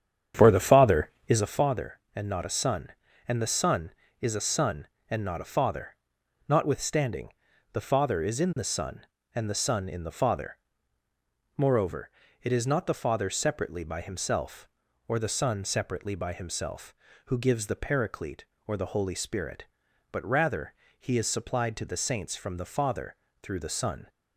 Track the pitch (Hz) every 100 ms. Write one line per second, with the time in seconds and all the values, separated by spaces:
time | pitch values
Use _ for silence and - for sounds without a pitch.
0 | _ _ _ - 113 92 - 139 123 80
1 | - _ - 113 101 - 143 117 60 -
2 | _ 101 101 92 87 - 135 98 - -
3 | _ _ - 120 113 - 185 110 80 _
4 | _ _ 120 107 - - 131 76 - _
5 | _ 113 98 82 - - 123 69 - _
6 | _ _ _ _ - 147 147 131 - 151
7 | 135 78 57 _ _ _ _ 113 - 139
8 | 143 90 82 117 185 147 - - 67 -
9 | - _ _ 120 107 101 - 110 95 87
10 | 82 - 127 82 - - _ _ _ _
11 | _ _ _ _ _ - 139 120 92 78
12 | - _ _ _ - 123 120 151 175 -
13 | 127 113 95 - 151 - - 85 80 82
14 | 92 92 - 107 - - - _ _ _
15 | - 117 107 - 135 104 95 107 - 90
16 | 104 98 90 87 87 - 85 - - _
17 | _ - - 127 127 117 104 - - 143
18 | 107 - 78 67 - _ - 104 - 104
19 | 95 87 - 104 76 - - _ _ _
20 | _ - 80 135 160 87 - _ _ _
21 | - 120 107 117 - 127 117 107 107 -
22 | - 120 85 - 101 87 87 - 139 95
23 | 58 - _ _ - 92 - - 117 71
24 | - _ _